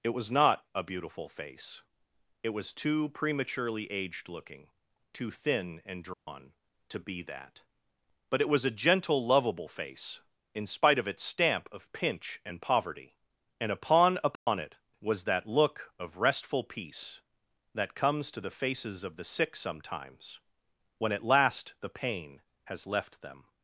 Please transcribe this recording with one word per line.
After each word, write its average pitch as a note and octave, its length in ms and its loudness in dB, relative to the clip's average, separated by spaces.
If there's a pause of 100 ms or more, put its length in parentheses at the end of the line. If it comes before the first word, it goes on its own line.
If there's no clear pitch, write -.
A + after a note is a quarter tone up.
It A#2 60 0
was A2+ 220 -4
not C3+ 420 6
a G2 80 0
beautiful E2+ 480 -6
face; - 540 -12 (580)
it A2+ 80 -2
was G#2 240 -4
too D3+ 360 0
prematurely B2+ 840 -2
aged F#2+ 360 -6
looking, D#2+ 440 -14 (420)
too A#2+ 160 -6
thin F#2 560 -2
and F#2 180 -10
drawn, C#2+ 500 -14 (360)
to - 100 -8
be F2+ 220 -8
that; C2+ 400 -14 (720)
but C3 100 2
it D3 80 4
was C#3 160 4
a A#2+ 120 0
gentle, D3+ 460 4
lovable A#2 440 4
face, - 540 -10 (340)
in G#2+ 100 -4
spite D3 320 4
of G#2+ 100 -2
its G2 140 -6
stamp C3+ 500 0
of - 220 -16
pinch - 500 -4
and F2 200 -10
poverty, F2 520 0 (440)
and A2 120 -2
upon E3+ 520 6
upon A#2 340 0
it D2+ 200 -8 (240)
was G2+ 240 -2
that F#2 200 2
look C#3 540 2
of F2 160 -10
restful B2 480 0
peace - 560 -12 (540)
that G#2 200 -4
comes C#3+ 380 0
to - 80 -8
the F#2 160 -8
faces A2+ 480 -4
of E2+ 140 -8
the - 80 -8
sick - 280 -2
sometimes D#2 840 -10 (580)
when A2 140 0
at G2+ 140 -2
last C3+ 560 4
the A#2 80 -6
pain E2 500 -6 (240)
has F#2 240 -10
left G2 320 -2
them. C#2 300 -16 (140)